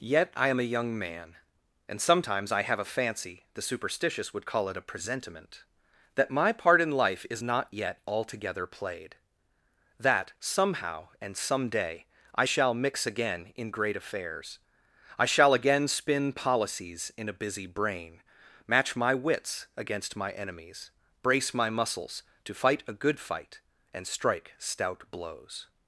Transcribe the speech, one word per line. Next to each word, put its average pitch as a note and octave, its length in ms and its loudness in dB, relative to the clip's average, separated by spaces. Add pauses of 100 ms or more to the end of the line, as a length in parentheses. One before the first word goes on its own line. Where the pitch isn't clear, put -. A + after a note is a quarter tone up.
Yet D3+ 320 4
I C3 140 4
am B2+ 100 4
a A#2+ 140 0
young A#2+ 240 0
man; E2+ 380 -8 (520)
and G2+ 140 -6
sometimes G#2 500 2
I G2+ 120 2
have G#2+ 160 0
a G2+ 120 -6
fancy A2 500 -4 (120)
the - 80 -8
superstitious - 720 -4
would G2+ 140 -8
call G#2 200 0
it F#2+ 100 -4
a F#2 40 -8
presentiment G2+ 800 -10 (540)
that C3+ 160 4
my D#3 200 2
part F3 300 6
in D#3+ 80 2
life A#2 400 2
is A#2 140 -6
not A#2+ 320 0
yet G2+ 340 -4
altogether G2+ 580 -4
played; E2+ 520 -10 (840)
that, A#2 400 2
somehow E2+ 680 -2 (120)
and G2 160 -10
some C3+ 320 0
day, F2+ 360 -2 (280)
I B2 120 2
shall C3 320 4
mix C3+ 320 0
again G#2 480 -4
in A2+ 160 -6
great G#2 260 -2
affairs, E2+ 600 -8 (580)
I A#2+ 100 4
shall C#3+ 280 8
again C#3 320 4
spin C#3+ 460 0
policies G2+ 840 -2
in A2 120 -6
a G2+ 120 -10
busy G2+ 260 -6
brain, F2+ 540 -4 (460)
match B2 300 2
my B2 180 4
wits - 640 -2
against G#2 400 -6
my G2 160 -4
enemies', F2 580 -12 (320)
brace B2+ 320 2
my A#2 160 2
muscles A2 540 -4 (220)
to G#2 80 -8
fight C3+ 340 2
a G#2 100 -10
good D3 220 2
fight - 400 -10 (320)
and F#2 160 -10
strike - 500 -2
stout - 540 -6
blows. E2+ 560 -12 (200)